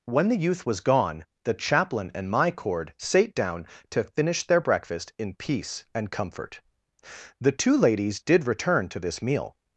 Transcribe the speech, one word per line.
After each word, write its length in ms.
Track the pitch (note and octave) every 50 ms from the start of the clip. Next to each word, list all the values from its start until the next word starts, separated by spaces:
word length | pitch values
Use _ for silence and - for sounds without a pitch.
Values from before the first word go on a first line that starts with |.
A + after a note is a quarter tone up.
| _
When 240 | - B2 C#3+ F3+ G#3+
the 80 | B3
youth 280 | G3 D#3+ F3 F#3 F3+ -
was 160 | B2 G#2+ F2+
gone, 440 | - C3 C3 C3 G#2 E2+ D#2 D#2+ - _ _ _ _
the 100 | A2+ A2
chaplain 580 | - - - D3 D3+ F#3 F#3 C3 A2 F#2+ F2 -
and 160 | G2 F#2+ F#2+
my 220 | G2+ B2+ D#3+ F3
cord 420 | - - - G#2 F2+ E2+ D#2+ - _
sate 380 | _ - - - F#3 A3 A3+ _
down 320 | - G#2+ F2+ E2+ F2 F2 - - - _ _
to 120 | - B2 G#2
finish 420 | - _ - D3+ E3 F3 - -
their 160 | - F3 E3
breakfast 520 | D#3+ C3 G#2 F2 - - E2+ E2+ - - _
in 180 | - A2 G2 -
peace 480 | _ - - D3 G2+ D#2 - - - - _ _
and 160 | A2+ G#2+ G2+
comfort. 520 | - - G#2 F2 - - - - - - _ _ _ _ _ _ _ _ _ - - - - - _ _
The 120 | A#2+ C#3
two 260 | C3 - - B3 C#4+
ladies 420 | C#4+ F3+ B2 A2 G2 G2+ G#2 G#2 -
did 280 | _ - E3 F3+ D3
return 420 | A#2+ A2 - - F3+ F3+ C3+ F#2+ E2+
to 100 | - -
this 220 | F2 F2 D#2+ -
meal. 360 | A2 A#2+ C#3+ A2 B1+ - _ _ _ _ _